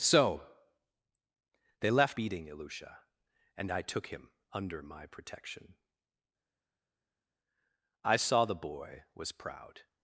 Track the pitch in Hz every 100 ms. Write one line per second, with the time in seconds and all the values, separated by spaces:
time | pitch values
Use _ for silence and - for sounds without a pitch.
0 | - 160 120 76 - - _ _ _ _
1 | _ _ _ _ _ _ _ _ 104 127
2 | 139 - 107 90 78 76 73 - 71 -
3 | _ _ _ _ _ - 98 90 - -
4 | - 71 - _ _ 101 98 80 71 78
5 | 76 - - - - - - - _ _
6 | _ _ _ _ _ _ _ _ _ _
7 | _ _ _ _ _ _ _ _ _ _
8 | 110 113 - 120 113 87 78 73 69 71
9 | - - 82 - 76 71 76 - - _